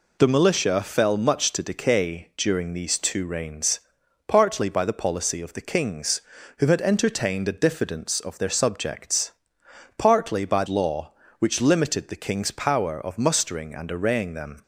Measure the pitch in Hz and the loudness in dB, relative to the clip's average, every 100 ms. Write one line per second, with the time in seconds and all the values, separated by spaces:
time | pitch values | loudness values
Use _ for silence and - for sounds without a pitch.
0 | _ _ 131 135 185 175 98 95 101 - | _ _ 4 6 4 4 0 0 0 2
1 | 107 104 120 139 - - 90 87 - 117 | 2 2 2 2 -2 -4 -6 -2 2 2
2 | 87 85 - - 104 92 87 87 85 - | 2 -6 -14 -4 0 0 -2 -6 -4 -2
3 | - 98 87 85 80 76 - - _ _ | -2 -2 -4 -6 -6 -4 -4 -4 _ _
4 | _ _ - 214 208 - 101 92 92 110 | _ _ 2 4 4 0 -2 0 -2 -2
5 | 92 87 - 87 85 - - 180 110 78 | -2 -2 -4 -6 -8 -12 -4 -2 -2 -6
6 | 73 - _ - - - 139 165 190 202 | -4 -4 _ -20 -20 0 2 4 4 2
7 | 226 220 101 95 98 95 160 160 - 82 | 2 0 -2 0 -2 2 0 2 -4 -4
8 | - - - - 95 - 127 101 78 - | -6 -6 -6 -6 -2 0 0 0 -8 -8
9 | - - - _ _ _ _ - - - | -4 -4 -4 _ _ _ _ -20 -18 2
10 | 214 226 - 104 98 98 98 98 87 76 | 4 4 2 -4 0 0 2 2 0 -2
11 | 78 _ - _ 113 - 127 175 151 - | -8 _ -20 _ 0 2 4 4 2 -2
12 | - - - 98 101 - 143 139 90 78 | -6 -8 -4 -4 -4 -2 0 0 0 -4
13 | 87 92 139 160 - 80 78 - 82 87 | -8 0 2 2 -2 -6 -8 -10 -6 -2
14 | 104 120 92 80 73 73 | 0 0 -2 -8 -10 -12